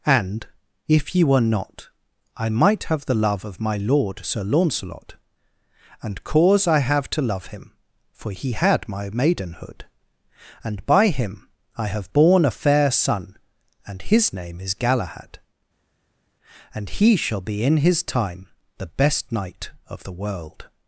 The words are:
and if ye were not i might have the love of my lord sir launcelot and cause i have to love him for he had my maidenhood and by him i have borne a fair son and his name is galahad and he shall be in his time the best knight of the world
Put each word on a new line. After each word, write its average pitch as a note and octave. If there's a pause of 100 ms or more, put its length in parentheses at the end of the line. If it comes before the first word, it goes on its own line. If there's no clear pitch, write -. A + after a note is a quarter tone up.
and A2 (400)
if D3+
ye F3+
were C3+
not A2+ (460)
i A2+
might D3
have D3+
the B2+
love G#2+
of G#2
my G#2+
lord G#2
sir -
launcelot A#2+ (840)
and G2+
cause F#3
i D#3+
have C#3
to D#3
love G#2
him - (380)
for -
he B2
had E3
my G2+
maidenhood A2 (800)
and G#2+
by F#3+
him G#2+ (260)
i A2
have G2+
borne E3+
a C#3+
fair D3
son F#2+ (500)
and F#2+
his -
name F2
is F#2+
galahad - (1300)
and G2+
he G#3+
shall G#2+
be G#2
in D3+
his E3
time F#2+ (300)
the F#2+
best -
knight G2 (160)
of -
the F#2+
world F2+ (200)